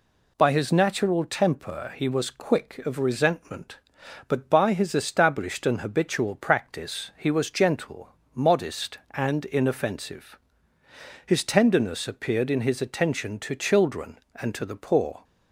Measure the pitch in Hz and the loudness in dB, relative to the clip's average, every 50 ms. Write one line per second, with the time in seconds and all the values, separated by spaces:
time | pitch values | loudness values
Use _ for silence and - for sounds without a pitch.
0 | _ _ _ _ _ _ _ - 156 143 139 156 143 - 165 175 190 196 190 - | _ _ _ _ _ _ _ 4 4 4 4 2 2 2 4 4 4 2 2 -2
1 | 208 190 180 170 160 - - - 196 185 139 - - - 80 - - - - - | 0 0 0 0 -2 -4 0 2 2 2 2 0 -4 -12 -10 -10 -10 -12 -8 -4
2 | 139 131 127 131 123 - _ - - - - 156 - _ - - - 147 123 143 | -4 -2 0 -2 -4 -4 _ -16 0 0 0 0 0 _ -18 -8 -6 -6 -4 0
3 | 135 127 120 117 147 156 170 - _ - 101 101 - - - - _ _ _ _ | 0 0 2 4 2 2 2 0 _ -14 -14 -14 -14 -18 -20 -20 _ _ _ _
4 | - - - - - _ 139 127 - _ 160 156 185 220 202 175 202 180 - 147 | -20 -20 -20 -20 -4 _ -4 -4 2 _ 4 4 6 4 2 2 0 0 0 -2
5 | - - - - 170 160 143 123 90 92 - - - 135 120 104 - 107 104 160 | -2 0 2 4 4 4 2 0 -6 -6 -8 -2 -2 -2 -2 0 -4 -2 -2 -2
6 | 165 - - - 120 104 98 - - - 156 120 - _ - 76 82 - - - | -2 -2 -2 -2 -2 -4 -4 -8 0 0 0 0 0 _ -14 -12 -12 -10 -10 -12
7 | - - _ _ - 151 151 160 143 - - - 190 180 151 - - - - - | -12 -14 _ _ -4 -2 0 0 -2 -4 0 0 2 2 2 -2 -6 -16 -16 -18
8 | - _ _ _ _ _ _ 123 139 160 175 135 95 80 - - - - - - | -18 _ _ _ _ _ _ 0 2 2 2 2 0 -10 -8 -8 -10 -10 -12 -18
9 | _ _ - 147 135 139 143 151 143 - - 139 127 131 131 - - 110 95 - | _ _ -4 -2 -2 0 0 -2 -4 -2 0 2 2 2 0 0 -4 -6 -6 -8
10 | - - 92 90 - - - _ _ _ _ _ _ _ _ _ _ _ - - | -10 -14 -14 -16 -16 -20 -20 _ _ _ _ _ _ _ _ _ _ _ -20 -20
11 | - - - - _ - 185 - - - - 196 226 233 190 151 113 92 82 - | -20 -20 -20 -20 _ 0 0 0 0 2 4 6 6 6 4 2 2 0 -4 -6
12 | - - - _ - - 113 110 127 135 143 131 113 135 123 - 135 - - - | -8 -10 -10 _ -4 -2 0 0 0 0 -2 0 0 0 -2 -2 -6 -8 -2 -2
13 | 170 165 139 - - 101 104 104 - - 104 - - - 202 202 190 147 117 85 | 0 0 0 -4 -6 -8 -8 -10 -8 -8 -8 -6 0 4 4 4 4 4 0 -6
14 | 76 78 78 _ _ _ _ - - 117 107 - 110 98 104 104 - - 170 147 | -10 -12 -16 _ _ _ _ -6 -6 -6 -6 -6 -8 -10 -10 -14 -2 2 2 2
15 | 90 73 - - _ _ _ _ _ _ | 2 0 -8 -14 _ _ _ _ _ _